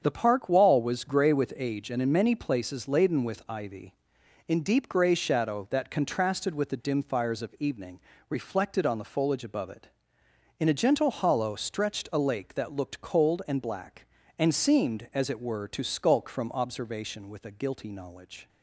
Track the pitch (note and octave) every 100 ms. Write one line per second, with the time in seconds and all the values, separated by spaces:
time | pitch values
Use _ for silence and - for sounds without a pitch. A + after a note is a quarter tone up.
0 | D3 - A#3 B3+ - F3+ G3+ C3 A#2 B2
1 | - C#3 D3 C#3+ B2 - B2+ G#2 G#2 B2
2 | C3 E3 A3+ A#3 - B2+ A2+ C3 C3+ C#3+
3 | F#3 D#3 A#2 G#2+ - A2 G#2 F#2+ F#2+ _
4 | _ _ _ _ - E3 D3 B3 - F3+
5 | F3+ F3 - B2+ A2 G#2 G2 C3+ - -
6 | C#3 - F#3 F#3 G3 D3 C#3+ B2+ - C#3
7 | C3+ B2+ A#2+ A2+ A2+ - D3 A#2 F2+ F2+
8 | _ - _ B2 - F#3+ G3+ - D3 A2+
9 | G#2 - C#3 C3 A#2 G#2 F#2 - - _
10 | _ _ _ _ _ _ D#3+ C#3 A#3+ C#4+
11 | D4+ - F3+ C3 A2 G#2 - - G#3 -
12 | - D#3 C#3 A2+ F#2 - A2+ C#3+ C3 -
13 | - F3 D#3 F3 - C#3 A#2+ G2 G#2 -
14 | _ _ _ - D#3+ - - D4 D3 A2
15 | A2+ C3+ C3 A#2 A#2+ A2 G2+ - B2 -
16 | E3+ C3+ - - A#2 C3 B2+ - A2+ A2
17 | G#2+ A2 G2+ G#2 G#2+ G2+ C3+ C3 A2 G2
18 | F2+ F2+ F#2 - - _